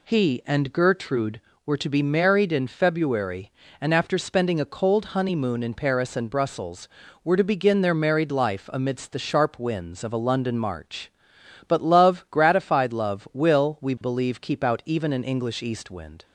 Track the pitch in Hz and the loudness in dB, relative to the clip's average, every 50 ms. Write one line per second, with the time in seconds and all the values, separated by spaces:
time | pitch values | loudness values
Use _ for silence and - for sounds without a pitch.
0 | _ - 226 220 202 156 127 117 _ - 147 143 143 131 - 170 175 185 190 185 | _ 2 2 4 4 4 2 -2 _ -2 0 0 0 0 0 2 2 2 2 0
1 | - - 139 120 110 107 110 120 _ _ _ _ _ - 147 139 - 151 135 143 | -2 -4 -2 -2 -2 -4 -6 -10 _ _ _ _ _ -4 -4 -4 -2 -2 0 0
2 | 147 143 147 160 175 190 196 202 208 175 165 135 131 120 - - 185 180 165 170 | 0 2 0 2 2 4 4 2 2 2 0 -2 -2 -4 -2 0 0 0 2 0
3 | 165 143 120 107 101 92 90 92 101 _ _ _ - - - - 147 151 160 165 | 0 0 0 0 -2 -2 -6 -8 -10 _ _ _ -20 -20 -14 -6 -2 2 2 2
4 | 165 - 185 175 - - - 190 180 180 175 156 143 - - - 190 190 196 220 | 2 0 -4 -4 -4 -2 -2 0 0 2 0 -2 -2 -4 -4 -2 2 2 2 2
5 | 196 - - 196 190 190 180 156 131 123 120 120 120 117 117 - 151 139 131 127 | 0 -2 -4 -2 -2 -2 -2 -2 -2 -2 -2 -2 -4 -6 -6 -4 -2 -2 0 0
6 | 127 - - 127 117 110 135 139 139 135 - - 98 87 87 - - _ _ - | -2 -2 -4 -6 -6 -2 -2 -2 -2 -2 -4 -10 -10 -10 -10 -14 -18 _ _ -20
7 | - - - _ _ 160 180 185 196 185 220 165 185 202 202 202 185 175 170 156 | -20 -20 -20 _ _ 0 2 2 2 0 0 2 2 4 4 4 2 2 2 2
8 | 156 156 156 156 160 139 139 135 127 110 98 98 - - - 131 131 135 131 - | 2 2 2 0 0 0 0 0 0 0 0 -4 -8 -8 -6 -4 -4 -4 -4 -6
9 | - - - 131 - - - 147 151 147 - - 120 120 113 95 85 85 87 - | -10 -12 -10 -10 -6 0 2 2 2 2 0 -6 -4 -4 -4 -4 -8 -10 -12 -10
10 | - 110 113 117 117 123 127 131 127 127 120 117 113 104 87 78 73 _ - - | -8 -6 -4 -2 0 0 0 0 0 -2 -2 -2 -2 -4 -6 -8 -12 _ -14 -16
11 | - - _ _ _ _ _ _ - - - - - _ 170 - - 160 175 175 | -16 -16 _ _ _ _ _ _ -20 -20 -20 -20 -2 _ -2 0 2 6 6 8
12 | 180 185 180 180 - _ - 147 156 160 180 190 - - 165 139 131 123 117 113 | 8 6 4 2 -12 _ 0 4 4 4 4 2 2 2 2 2 2 0 -2 -4
13 | 107 104 101 98 - - - 127 156 165 151 139 143 151 151 _ 131 135 131 117 | -2 -2 -4 -6 -10 -14 -6 0 2 4 4 4 2 0 -2 _ -4 -4 -4 -2
14 | - 127 123 127 127 127 120 - - - 135 123 139 123 117 113 _ 156 160 160 | -4 -4 -2 0 -2 -2 -2 -6 -6 -6 -4 -2 0 -2 -2 -2 _ -4 -4 -2
15 | 156 156 139 127 117 131 131 131 123 120 110 - 120 120 113 - - - 95 85 | -2 -2 -2 -2 -2 -2 -4 -2 -4 -4 -6 -6 -6 -8 -8 -8 -10 -14 -14 -14
16 | 80 78 78 85 - _ | -14 -14 -18 -20 -20 _